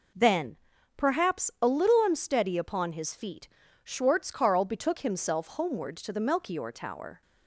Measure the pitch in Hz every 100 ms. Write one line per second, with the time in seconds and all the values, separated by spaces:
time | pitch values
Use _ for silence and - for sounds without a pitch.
0 | _ 185 226 185 139 151 _ _ _ -
1 | 277 269 359 359 - _ 240 277 392 466
2 | 427 320 - 262 190 175 165 196 175 160
3 | 160 - 208 139 - _ _ _ - -
4 | 254 339 - - 226 185 196 220 - -
5 | 240 185 - 160 - - 349 226 131 165
6 | - 208 226 339 - 165 117 - 120 80
7 | - - _ _